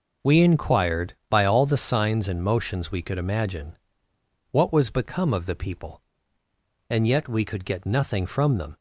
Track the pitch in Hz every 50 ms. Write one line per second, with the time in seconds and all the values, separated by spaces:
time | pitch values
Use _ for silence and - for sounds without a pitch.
0 | _ _ _ _ _ 135 147 165 175 175 165 147 - - - 104 90 87 82 85
1 | 87 92 - _ _ _ - 107 101 98 104 123 139 139 143 127 - - 127 110
2 | 107 107 110 110 101 98 90 87 87 98 113 117 - - - 90 85 - - 90
3 | - - 95 90 87 92 101 110 110 98 90 80 76 78 - _ _ _ _ _
4 | _ _ _ _ _ _ _ _ _ _ - 135 170 190 165 156 135 - - 131
5 | 117 - - 180 185 156 110 104 90 92 87 - - 98 87 _ - 80 - -
6 | _ _ _ _ _ _ _ _ _ _ _ _ _ _ _ _ _ _ 120 113
7 | 113 113 123 151 - - 117 110 107 - - 98 92 - 95 90 - 95 107 139
8 | - - - 98 90 - - - 143 151 131 92 76 73 71 _